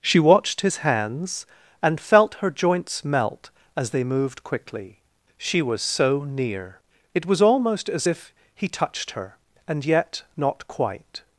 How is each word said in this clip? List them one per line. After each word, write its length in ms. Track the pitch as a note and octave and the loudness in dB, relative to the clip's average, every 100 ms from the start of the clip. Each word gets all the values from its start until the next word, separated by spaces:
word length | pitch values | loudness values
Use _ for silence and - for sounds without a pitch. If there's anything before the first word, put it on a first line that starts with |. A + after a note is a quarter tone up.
She 180 | - F3 | 4 4
watched 420 | D#3 G3+ - - | 8 6 6 -4
his 160 | G3 - | -4 -2
hands, 680 | D3+ A2+ G#2+ C3 F3+ - - _ _ _ | 0 0 -2 -6 -8 -10 -14 _ _ _
and 180 | D#3+ D#3+ | -2 -2
felt 360 | - G#3+ G#3+ | 6 6 6
her 140 | - G3 | -2 -6
joints 560 | - F3 F3+ - - | 0 0 0 -4 -8
melt 460 | C#3+ C#3 G#2+ - - _ _ - | -2 0 0 -4 -20 _ _ -6
as 140 | B2 | -2
they 120 | C3+ | -2
moved 400 | B2+ C3 C#3 - | -2 -2 -2 -6
quickly. 540 | - B2+ - G#2+ F#2+ - _ _ _ _ | -8 -8 -6 -14 -14 -20 _ _ _ _
She 240 | - F3+ | -4 -2
was 200 | C3 A2 | 0 -2
so 420 | - - C3 C#3+ | -4 0 0 0
near; 580 | C#3+ C3+ B2 G2 F#2 - _ _ _ | -4 -4 -4 -4 -10 -18 _ _ _
it 120 | F3+ | -8
was 160 | E3+ F#3 | -2 4
almost 480 | G#3 C4 A#3 G#3 - | 4 4 0 -4 -4
as 180 | - F3 | -2 -2
if 280 | E3 - _ _ _ | -4 -10 _ _ _
he 120 | G3 | -8
touched 440 | - D#3+ - - | -4 -4 -4 -10
her, 240 | - F#2+ _ _ _ - | -10 -12 _ _ _ -6
and 180 | D3+ C#3 | -4 2
yet 380 | D#3+ - - _ - | 0 0 -10 _ -2
not 300 | C#3+ - - | -2 -2 -14
quite. 540 | - A2+ F#2+ _ - _ | -2 -2 -2 _ -20 _